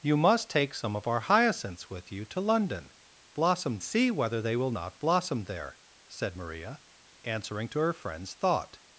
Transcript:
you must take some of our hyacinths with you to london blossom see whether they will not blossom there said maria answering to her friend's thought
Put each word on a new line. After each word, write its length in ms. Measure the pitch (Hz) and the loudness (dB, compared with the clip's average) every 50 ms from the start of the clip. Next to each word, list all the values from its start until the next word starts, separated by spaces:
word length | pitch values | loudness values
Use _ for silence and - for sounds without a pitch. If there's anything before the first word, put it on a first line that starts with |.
you 160 | - 147 151 | 4 4 4
must 320 | 147 156 190 226 233 - - | 6 6 6 6 4 2 0
take 240 | - 151 143 139 - | 2 2 2 2 -2
some 220 | - - 107 104 | -6 -4 -2 -2
of 100 | 104 - | -2 0
our 140 | 120 117 117 | 0 0 0
hyacinths 680 | 110 - 196 220 240 233 - - - 98 87 - - - | 4 4 4 6 6 4 0 -2 -6 -10 -10 -12 -12 -10
with 220 | 95 90 - - | -10 -12 -10 -8
you 140 | 92 98 107 | -8 -8 -8
to 160 | - - 185 | -6 -6 -2
london 520 | 196 214 226 226 208 170 107 87 73 - - - - - - - - - - | 0 2 2 2 2 -2 -4 -6 -8 -14 -20 -20 -20 -20 -20 -20 -20 -12 -2
blossom 440 | 147 156 175 180 170 - 139 117 98 | 0 2 2 2 2 0 -4 -4 -4
see 280 | - - - 226 254 254 | -6 -2 2 2 2 2
whether 300 | 220 156 120 110 117 113 | 2 2 0 2 0 0
they 140 | 107 113 117 | 0 0 0
will 160 | 120 131 131 | 2 0 0
not 300 | 120 90 85 92 - - | -2 -2 -4 -6 -6 -2
blossom 440 | - 156 175 185 175 - 143 117 101 | 0 2 2 2 2 0 -4 -4 -4
there 360 | 95 95 85 73 69 - - - - - - - | -6 -8 -8 -8 -10 -12 -16 -20 -20 -20 -20 -20
said 320 | - - - 113 101 85 | -18 -8 -6 -6 -4 -4
maria 460 | 92 87 82 80 80 80 104 143 - - - - - - - - - - | -6 -8 -8 -8 -8 -10 -10 -12 -14 -16 -20 -20 -20 -20 -20 -20 -10 -6
answering 460 | 120 113 110 - - 107 104 110 113 | -4 -4 -4 -4 -6 -6 -6 -6 -4
to 80 | - 151 | -2 0
her 160 | 156 170 160 | 0 0 -2
friend's 400 | - - 95 80 80 95 - - | -4 -6 -8 -8 -6 -10 -12 -8
thought 460 | - - 185 175 95 - - - - - - - | -2 0 2 2 2 -2 -6 -16 -20 -20 -20 -20